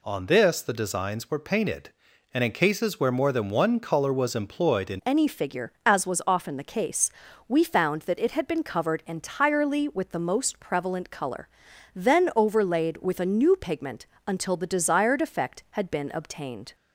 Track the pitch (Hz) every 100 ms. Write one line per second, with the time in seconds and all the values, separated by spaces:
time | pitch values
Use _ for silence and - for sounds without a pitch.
0 | 110 101 92 190 196 143 - 113 107 95
1 | 95 107 - 151 - 208 190 73 - _
2 | _ _ _ 127 120 - 185 202 226 -
3 | 131 123 139 127 101 110 208 233 - 151
4 | 139 131 123 117 101 - 170 107 95 95
5 | - 294 302 - 147 139 117 _ 233 196
6 | 185 175 - 180 - 139 - 226 170 -
7 | - - - - - 277 339 190 156 151
8 | - 175 226 302 277 330 - 175 165 160
9 | - 165 - - 294 294 294 294 294 -
10 | 185 170 170 208 - - - 180 185 185
11 | - - 139 - - _ - - - 185
12 | 190 330 359 226 214 220 196 165 160 165
13 | 185 180 185 208 302 381 - 156 139 113
14 | - _ - 190 190 180 175 185 165 170
15 | 220 269 - - 127 - _ - 185 151
16 | 143 165 160 - 139 113 - _ _